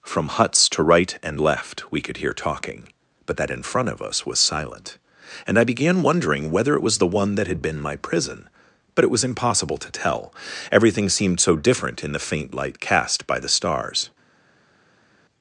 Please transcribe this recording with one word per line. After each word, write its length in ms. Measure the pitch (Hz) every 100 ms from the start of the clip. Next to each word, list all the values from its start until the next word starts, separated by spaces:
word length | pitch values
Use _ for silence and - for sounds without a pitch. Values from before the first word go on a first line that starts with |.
From 260 | - - 73
huts 420 | - - - -
to 120 | -
right 360 | 80 87 92 -
and 180 | 82 76
left 540 | 78 71 - - -
we 100 | 76
could 160 | - -
hear 160 | 73
talking, 540 | - - 73 - - - _ _ _ -
but 100 | 73
that 120 | 71
in 120 | 64
front 280 | - 123 120
of 120 | 53
us 240 | 53 - -
was 140 | -
silent, 580 | - 78 67 55 - - _ _ - - -
and 140 | 107
I 60 | 117
began 380 | 120 156 185
wondering 460 | 143 170 78 71 78
whether 260 | 90 123 147
it 60 |
was 160 | 113 107
the 80 | 92
one 300 | 101 101 101
that 120 | 92
had 140 | 80
been 200 | 80 78
my 160 | 73 73
prison. 500 | - 165 - - - _ _ _ _ -
But 80 |
it 60 | 120
was 140 | 117
impossible 540 | 127 113 120 110 76 76
to 140 | -
tell, 420 | - 85 57 - - - - -
everything 360 | 101 113 101 98
seemed 320 | - 98 87
so 160 | - 82
different 480 | 113 127 65 62
in 100 | 76
the 60 | 71
faint 320 | - 80 69
light 260 | 65 69 -
cast 480 | - 92 - - -
by 100 | 64
the 120 | 64
stars. 600 | - 92 69 - - - _ _ _ _ _ _ _ _ _ _ _ _ _